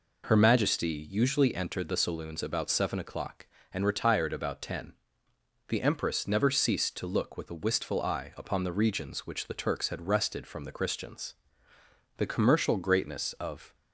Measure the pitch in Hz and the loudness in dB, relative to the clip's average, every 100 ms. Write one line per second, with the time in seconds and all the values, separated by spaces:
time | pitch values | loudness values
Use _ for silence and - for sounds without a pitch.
0 | _ _ - 110 110 123 104 - 85 76 | _ _ 2 6 8 6 4 0 -2 -2
1 | 78 98 131 147 135 - 90 - 82 92 | -4 0 2 4 2 2 -2 -2 -2 -2
2 | - 82 80 80 80 82 78 - 98 98 | 0 -2 -4 -6 -4 -2 -2 0 0 0
3 | 85 85 - - - _ _ 92 101 101 | -4 -6 -6 -8 -20 _ _ 0 0 2
4 | 117 104 80 76 76 71 - 85 - - | 2 4 0 -2 -4 -6 -6 -6 -8 -18
5 | _ _ _ _ _ _ - 113 135 156 | _ _ _ _ _ _ -4 0 0 0
6 | 82 - - 104 139 139 - 95 - - | -2 -2 0 2 2 2 0 0 -2 -4
7 | 90 98 - - 87 85 104 - - 98 | -2 -2 -2 -8 -8 -4 -2 -2 -2 -2
8 | 90 76 67 - - 95 92 87 110 - | 0 -2 -4 -12 -2 0 2 2 2 2
9 | 69 - - 80 - - - 80 - 80 | -6 -8 -6 -8 -6 -4 -2 -2 -2 -4
10 | 85 104 - - - 82 69 - 92 - | 0 2 2 -6 -8 -10 -10 -4 -4 -4
11 | - - - - _ _ _ - - _ | -8 -10 -14 -14 _ _ _ -20 -20 _
12 | _ - 104 - 113 156 - 107 87 92 | _ -4 -2 4 4 4 2 0 4 2
13 | - 69 - - 82 82 - _ _ | 2 -6 -6 -6 -8 -8 -14 _ _